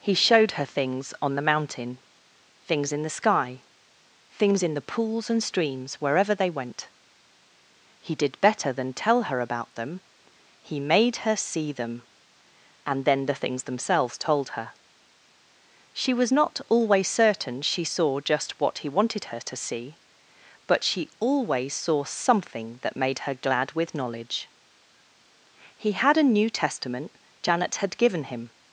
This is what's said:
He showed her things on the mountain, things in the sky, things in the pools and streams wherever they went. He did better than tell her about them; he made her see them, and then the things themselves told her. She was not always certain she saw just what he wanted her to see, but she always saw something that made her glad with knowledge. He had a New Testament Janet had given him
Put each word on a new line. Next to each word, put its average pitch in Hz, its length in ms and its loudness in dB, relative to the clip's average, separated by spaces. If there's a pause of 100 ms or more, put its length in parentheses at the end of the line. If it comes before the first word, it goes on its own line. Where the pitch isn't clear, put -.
He 196 120 2
showed 220 380 6
her 147 120 -2
things 131 560 -4
on 139 140 0
the 147 120 0
mountain, 143 520 0 (600)
things 143 320 -2
in 147 120 -4
the 156 140 -6
sky, 131 440 0 (680)
things 202 320 2
in 160 100 0
the - 160 -6
pools 226 400 -4
and 226 140 0
streams 135 580 -4
wherever 175 320 2
they 190 160 0
went. 131 400 -8 (1080)
He - 160 -6
did 139 260 -2
better 190 320 4
than 127 200 -4
tell 233 300 2
her 131 160 -2
about 120 360 -6
them; 143 260 -8 (580)
he 151 200 -6
made 190 380 4
her 220 180 0
see 156 360 -4
them, 120 300 -6 (840)
and 135 220 -2
then 135 220 4
the 135 80 0
things 127 300 -4
themselves 131 520 0
told 143 400 0
her. 113 160 -10 (1200)
She - 220 -2
was 240 180 2
not - 380 2
always 208 400 4
certain 196 520 2
she - 220 -4
saw 143 380 0
just - 400 -2
what - 180 0
he 147 180 -4
wanted 214 360 0
her 120 80 -8
to - 160 -10
see, 123 400 -8 (720)
but - 160 2
she - 340 -4
always 185 560 0
saw 147 300 0
something 120 800 -2
that 131 220 -2
made 131 220 -2
her 139 80 -2
glad 131 380 -2
with 165 220 -4
knowledge. 117 540 -6 (1300)
He 208 140 0
had 262 260 4
a 285 140 6
New 214 180 4
Testament 135 600 -4 (320)
Janet 175 400 0
had 190 140 -4
given 190 340 0
him 117 200 -8 (220)